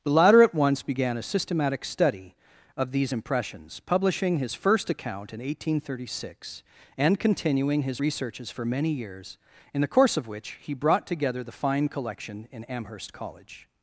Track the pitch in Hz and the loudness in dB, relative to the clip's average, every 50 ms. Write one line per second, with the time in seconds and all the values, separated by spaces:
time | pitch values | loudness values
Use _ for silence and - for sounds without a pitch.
0 | _ 147 143 156 170 196 226 233 233 214 - 156 143 139 139 - - - 131 131 | _ 4 4 6 8 10 10 10 8 8 6 2 4 4 2 0 -2 -4 -2 0
1 | 131 123 117 117 110 - - 190 - - 180 160 147 139 135 - - - - - | 0 -2 -2 -4 -6 -2 -4 -4 -2 0 0 0 2 0 0 -2 -8 -12 0 2
2 | 180 147 110 95 95 92 _ _ _ _ _ _ _ _ _ - 131 127 131 139 | 2 2 2 0 -14 -18 _ _ _ _ _ _ _ _ _ -4 -4 -2 0 -2
3 | 139 123 131 113 - - 143 123 - - - 82 78 80 - - _ - 180 190 | 0 0 -2 -4 -2 -2 -2 -2 -2 -4 -12 -14 -16 -16 -18 -18 _ 0 0 2
4 | 190 190 175 - 196 180 175 147 135 117 - - - 196 214 208 - - 156 - | 2 0 0 0 0 0 0 0 0 -4 -6 -2 2 2 2 2 0 -4 -6 -4
5 | - 120 98 98 104 - - 110 123 139 156 _ - 160 156 151 - - 131 120 | -6 -8 -8 -8 -10 -10 -12 -10 -8 -8 -8 _ -2 0 0 0 -2 -4 -8 -8
6 | 127 117 - - - 90 85 _ - - - - _ _ _ - - _ _ - | -8 -10 -8 -10 -10 -10 -12 _ -16 -16 -16 -16 _ _ _ -20 -20 _ _ 0
7 | 139 160 202 - - 214 175 - - 165 139 135 139 143 147 147 135 135 127 - | 2 2 2 2 2 0 0 2 2 2 2 2 2 2 0 0 0 -2 -4 -2
8 | 139 151 - - 135 117 - - 120 - - - 117 117 123 135 156 160 156 135 | -2 -2 -2 -4 -6 -8 -8 -10 -14 -12 -8 -6 -4 -2 -2 0 0 -2 -2 -4
9 | 113 101 92 95 95 - - _ _ _ _ - - _ - 143 147 - - 254 | -6 -10 -10 -14 -14 -16 -20 _ _ _ _ -20 -20 _ -2 0 0 4 6 6
10 | 269 240 - 156 120 113 104 107 - - - - - - 143 123 139 151 175 202 | 6 6 4 0 -4 -4 -8 -8 -8 -12 -16 -12 -8 -8 -6 0 2 2 2 2
11 | - - 180 156 143 131 123 123 123 120 - - - 139 135 139 147 143 - 147 | 2 -4 -2 -2 0 -2 -2 -4 -8 -10 -8 -2 -2 0 2 2 0 0 -2 -4
12 | 123 113 98 - - - 104 104 113 - - 113 117 - 127 123 110 98 107 95 | -6 -6 -8 -8 -10 -10 -10 -10 -12 -12 -12 -14 -10 -8 -8 -8 -8 -8 -10 -12
13 | - - - - 117 95 76 90 95 - - - - _ _ _ | -14 -14 -12 -10 -10 -10 -10 -14 -20 -20 -20 -20 -20 _ _ _